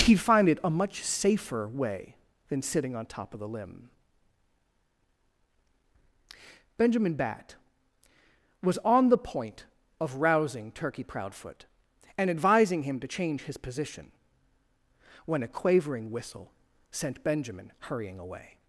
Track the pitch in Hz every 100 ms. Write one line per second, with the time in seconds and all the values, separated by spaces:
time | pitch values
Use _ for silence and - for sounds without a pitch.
0 | - 202 - 220 185 147 180 160 196 -
1 | - - 202 208 - 117 104 131 123 95
2 | - - _ _ _ 139 - 147 139 117
3 | 110 - 98 107 104 110 92 85 120 _
4 | _ _ _ _ _ _ _ _ _ _
5 | _ _ _ _ _ _ _ _ _ _
6 | _ _ _ - - - _ - 233 233
7 | 196 151 123 104 - - _ _ _ _
8 | _ _ _ _ _ _ 185 - 214 254
9 | 254 247 - 143 113 - - _ _ _
10 | 160 131 160 156 156 117 110 - 156 127
11 | 123 123 101 - 90 - - _ _ _
12 | - - 190 165 190 220 214 175 135 131
13 | 135 - 170 143 - - 127 123 147 -
14 | 69 _ _ _ _ _ _ _ _ _
15 | - - - 160 113 - 185 185 147 123
16 | 110 113 - - 90 _ _ _ _ -
17 | 147 127 160 151 123 92 117 _ - 127
18 | 101 92 90 90 - _